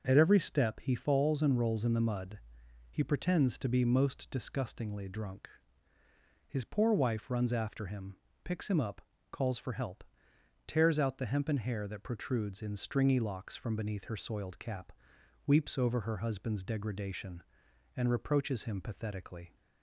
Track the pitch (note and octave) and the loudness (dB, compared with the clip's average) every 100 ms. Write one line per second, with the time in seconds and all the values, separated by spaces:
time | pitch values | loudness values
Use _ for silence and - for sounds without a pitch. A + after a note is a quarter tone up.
0 | - C3+ D#3+ G3+ - - A2+ - - B2 | 6 6 8 6 4 2 2 0 -2 -2
1 | - C#3 D3 D3+ D3 B2 A#2 A2+ A#2 A#2 | 2 2 2 2 2 4 2 2 2 2
2 | A#2 G2+ F#2+ G#2+ - - - - - - | 2 -2 -6 -12 -16 -20 -20 -20 -8 -4
3 | C#3 C#3+ - F3+ C3 - A#2+ B2 A#2+ B2+ | 0 0 2 4 4 2 0 2 4 4
4 | C#3 - - B2+ - C#3 C3 - A2 G#2 | 2 -2 -8 -6 -4 -4 -4 -6 -6 -6
5 | F#2+ G#2 G#2 F#2+ - - _ _ _ _ | -6 -6 -6 -8 -16 -20 _ _ _ _
6 | _ _ _ _ _ C#3 - - A3 G3+ | _ _ _ _ _ -6 -4 0 2 4
7 | B2+ A2 - B2 A#2+ A#2+ A2 - G2 G2+ | 2 0 -2 0 2 0 -2 -6 -8 -6
8 | F#2+ - _ _ - F3 - F3+ G#2+ - | -8 -14 _ _ -8 -6 0 2 0 -6
9 | _ _ _ - C3 B2 - A#2 G#2+ F#2 | _ _ _ -2 0 0 -4 -4 -6 -8
10 | - _ _ _ _ _ - D#3 E3 D3+ | -20 _ _ _ _ _ -2 4 4 4
11 | C3+ - A#2 C#3+ C#3+ C#3+ G#2+ A2 G2+ G#2 | 0 -2 -2 0 0 0 0 -4 -4 -8
12 | - A#2 - B2 G#2 F#2+ G#2+ G2+ - C#3 | -6 -8 -2 0 0 -4 -6 -6 -2 2
13 | C3+ C3 A2 F#2 - - A#2+ A2 G#2 G#2 | 4 4 0 -4 -10 -8 -4 -2 -2 -4
14 | - A2+ - G#2+ F#2 - - F#2+ - - | -4 -6 -4 -4 -6 -8 -8 -8 -10 -20
15 | _ - _ _ - D3+ - - B2 A#2+ | _ -20 _ _ 2 2 2 -2 0 0
16 | G2 G#2 A#2 G2+ A#2 G#2+ F#2 A2 G#2+ G2 | -2 -4 -4 -4 -2 -4 -2 -4 -4 -4
17 | G2 F#2 F#2+ F2 - _ _ _ _ - | -6 -6 -8 -12 -16 _ _ _ _ -2
18 | A#2+ A#2+ - D3 - B2+ - G2+ G#2+ - | 0 0 2 0 2 -4 -2 -6 -6 -6
19 | G#2+ F#2+ - F2 E2+ _ _ _ | -6 -8 -10 -14 -14 _ _ _